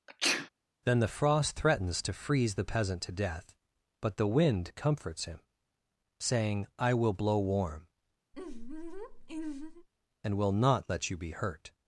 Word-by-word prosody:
Then 125 -1 +4
the 110 - +3
Frost 150 +4 +2
threatens 95 - +2
to 100 - -3
freeze 125 -8 +1
the 105 - -1
peasant 95 -3 -2
to 100 - -8
death, 90 -2 -5 0.4
but - - -3
the 110 - +1
Wind 105 - +3
comforts 145 - -2
him, 85 -1 -12 0.8
saying, 105 -5 0
"I 125 0 +2
will 115 -3 +3
blow 105 +2 +1
warm, 95 -5 -1 2.3
and 105 -2 -2
will 100 -1 +2
not 125 +4 +4
let - - -2
you 95 - -4
be 85 -1 -9
hurt." - - -7
105 Hz, 135 wpm, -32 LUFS, 95-125 Hz, 2.3 s, Then